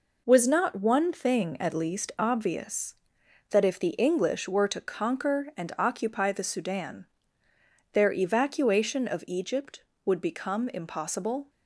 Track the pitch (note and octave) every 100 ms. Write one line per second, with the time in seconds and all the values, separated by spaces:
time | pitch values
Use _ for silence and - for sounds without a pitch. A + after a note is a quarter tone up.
0 | _ _ - B3+ A#3+ D#4 F#4+ G3 G#3+ C4
1 | F4 - B3 B3 E3+ - E3+ D#3+ E3 G3
2 | - - A3 A#3+ G3+ D#3+ - - - -
3 | _ _ _ _ _ G#3 F#3+ - F3 -
4 | C4+ E4 E3 - - F#3+ G3+ - - -
5 | G#3+ C4 D4 C#4 C#4+ A#3 E3+ - G#3 -
6 | A#3 A3+ G3 G3 F#3+ F#3+ E3 F#3+ C#3+ G2+
7 | - _ _ _ _ _ _ _ _ G#3
8 | G#3 - F#3 A3+ C#4 C#4+ B3+ G3 A3 C4+
9 | B3 E3 - F3+ F#3+ C4 C#4 - _ _
10 | - F#3 E3+ E3+ F#3 G#3 B3 F#3 E3 E3
11 | D#3 - G3 C4 C#4 _